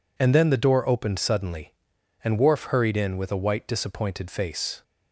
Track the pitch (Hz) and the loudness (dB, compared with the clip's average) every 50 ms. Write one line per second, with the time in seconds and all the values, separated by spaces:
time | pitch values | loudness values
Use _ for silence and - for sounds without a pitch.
0 | _ _ _ _ 135 127 127 156 165 160 139 120 135 135 131 131 - 131 123 117 | _ _ _ _ 2 6 6 6 6 4 2 4 4 4 4 4 2 0 -2 0
1 | - 107 98 - - - 113 101 98 90 85 80 78 - _ _ _ _ _ _ | 0 -4 -4 -2 0 0 0 0 0 -4 -6 -8 -10 -14 _ _ _ _ _ _
2 | _ _ _ _ - 117 110 104 127 151 151 139 - - - 127 117 110 104 104 | _ _ _ _ -2 -2 0 4 4 2 2 2 -2 -2 0 0 2 2 0 0
3 | 104 95 95 92 95 - 101 95 95 104 104 110 _ - 117 - - 101 - - | -2 -2 -2 -4 -4 -4 -4 -2 -2 -2 -2 -2 _ -6 -6 -6 -6 -8 -6 -4
4 | 110 101 92 - 95 87 - - 98 82 76 - - - - - _ _ _ _ | -4 -4 -4 -6 -10 -8 -6 -6 -6 -6 -6 -8 -8 -8 -10 -12 _ _ _ _
5 | _ _ | _ _